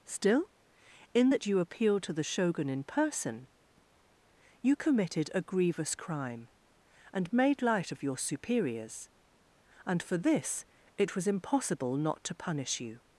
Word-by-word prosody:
Still, 255 - +2 0.6
in 245 +3 +7
that 260 -5 +3
you 200 -2 +3
appealed 200 +2 +2
to 180 - -4
the 155 -1 -2
Shogun 170 -5 0
in 135 +1 -3
person, 145 - -1 1.1
you 275 +3 +4
committed 190 - +1
a 190 - +1
grievous 170 -3 0
crime, 125 -7 -7 0.6
and 190 0 -3
made 265 +2 +4
light 220 -8 +2
of - - -10
your 135 -2 -2
superiors; 135 - -2 0.8
and 180 -2 0
for 180 - -2
this 305 - +1 0.3
it 200 -1 +1
was 190 0 -2
impossible 190 - 0
not 155 +1 -1
to 180 - -5
punish 145 -8 -3
you. 115 -1 -11
180 Hz, 140 wpm, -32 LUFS, 145-225 Hz, 1.1 s, in